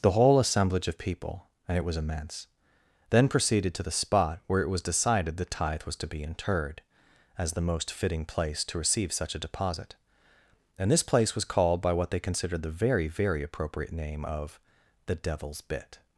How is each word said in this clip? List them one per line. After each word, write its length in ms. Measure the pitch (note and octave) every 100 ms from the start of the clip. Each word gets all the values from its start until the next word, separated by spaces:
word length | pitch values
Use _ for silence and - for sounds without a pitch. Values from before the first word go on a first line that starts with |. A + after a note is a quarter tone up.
The 100 | G#2
whole 280 | G2 B2+ C#3
assemblage 480 | A#2+ G#2 F#2+ F#2 -
of 100 | -
people, 480 | - F2 D#2+ E2 - _ -
and 100 | F2+
it 80 |
was 120 | E2+ D#2+
immense, 500 | D#2 D#2 D#2+ - - _ _ _ _ _ _
then 180 | A2+ C3+
proceeded 460 | C#3 - G#2+ F#2
to 80 | -
the 100 | D#2+
spot 480 | - - G#2 D#2+ E2 -
where 160 | F#2+
it 80 | E2
was 100 | F#2
decided 560 | - E2 A#2+ A2 E2+ E2+
the 80 |
tithe 380 | F2+ - D#2 D#2
was 140 | - -
to 120 | D2
be 160 | D#2+
interred, 560 | D2 F2 - F#2 C#2+ - _ _ _ _ _ -
as 140 | E2+
the 100 | E2+
most 300 | E2+ E2 -
fitting 320 | - G2 E2
place 400 | D#2+ - D#2+ D2 -
to 120 | F2
receive 340 | D2+ - F#2
such 240 | - D#2+ E2+
a 60 |
deposit, 540 | - - F#2+ E2+ G2 - _ _ _ _ _ _ _ -
and 120 | G2
this 120 | E3
place 340 | - B2 A2 -
was 80 |
called 380 | - - F2 F2
by 100 | F2+
what 200 | F2 F2+
they 80 | F2+
considered 420 | - F2+ F2 E2+
the 80 | D#2+
very 380 | D#2+ A2+ A#2 D#2
very 360 | D#2+ G2+ D#2
appropriate 480 | C#2+ - D#2 - D2+
name 320 | E2 D2+ D2+
of 380 | D2+ D2+ D2+ - _ _ _ _ -
"The 100 | F2
Devil's 440 | E2+ D2+ D2 D2+
Bit." 380 | _ D2 - - _